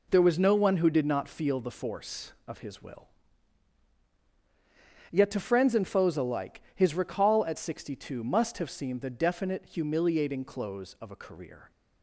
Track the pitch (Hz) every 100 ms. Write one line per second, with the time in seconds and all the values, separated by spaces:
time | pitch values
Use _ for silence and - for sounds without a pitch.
0 | _ 185 180 160 190 208 202 185 165 156
1 | 147 143 - - 147 131 117 - 120 92
2 | - - - - - 110 110 98 92 -
3 | - _ _ _ _ _ _ _ _ _
4 | _ _ _ _ _ _ _ _ _ -
5 | - 170 202 202 - 240 269 214 185 190
6 | 185 151 123 113 95 - - - 185 156
7 | 180 - 202 220 165 160 - - - 135
8 | - 127 117 185 233 - 160 - 131 127
9 | 131 120 165 180 185 190 - - 151 156
10 | 175 160 147 135 131 - 107 98 92 -
11 | 104 98 - 85 82 82 - _ _ _